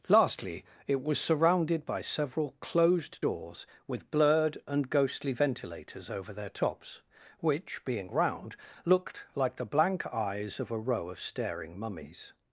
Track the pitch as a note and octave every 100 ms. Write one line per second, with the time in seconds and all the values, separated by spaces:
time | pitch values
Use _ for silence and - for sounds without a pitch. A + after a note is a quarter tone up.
0 | - G#3+ D#3 - G2 E2+ - - - C#3
1 | C#3+ C#3+ - D3+ E3 F3+ D#3+ D#3+ - G2
2 | - - C#3+ D#3+ D3 _ - E3 E3+ F3+
3 | - - C#3 F2 E2+ - - - - B2
4 | - D3+ D3 D#3 D#3 - - C#3+ C3 D3
5 | C3+ - C#3 A#2+ C#3+ B2 F2+ E2+ D#2 -
6 | F#2 G#2 F2+ G2+ G2+ - C3 - - -
7 | _ _ - _ E3 D3 - - - A#2
8 | F#2 B2 E3 E2 G#2+ - - - E3+ F3+
9 | - - - - C3 - A#2 C#3+ F3+ F#3+
10 | - A#2 G#2 G2+ G#2 - A#2 A2+ A2+ A2+
11 | F2 F#2 - - A2 E2+ D#2+ F2+ A2 F2
12 | D2 E2+ - _ _